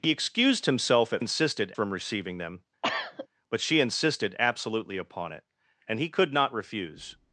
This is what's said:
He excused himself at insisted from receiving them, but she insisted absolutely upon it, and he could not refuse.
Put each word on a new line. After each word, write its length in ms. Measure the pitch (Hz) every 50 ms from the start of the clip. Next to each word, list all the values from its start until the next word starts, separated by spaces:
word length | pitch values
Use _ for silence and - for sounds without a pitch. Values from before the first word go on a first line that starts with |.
He 80 | - 160
excused 560 | 156 - - - - 226 247 269 254 - -
himself 480 | 147 135 117 - - 127 120 113 - 113
at 100 | 90
insisted 540 | 120 104 - - 160 151 - - 104 92
from 220 | - - 107 98 98
receiving 440 | 92 - - 110 101 87 92 90 87
them, 240 | 85 85 90 90 _ _ _ _ - - - - - - - - - _ _ _ _ _
but 120 | - 113
she 200 | - - 160 156
insisted 540 | 135 117 - - - 156 143 - 113 98 90 -
absolutely 580 | 117 120 120 - - - 110 113 98 85 98
upon 360 | 92 87 _ - 92 87 85
it, 120 | 85 - _ _ _ _ _ _ _ _ _
and 120 | - 110 113
he 100 | 156 165
could 220 | 151 - 190 147
not 220 | 135 143 139 131 -
refuse. 640 | 110 98 - - 107 90 80 76 - - - - _ _ _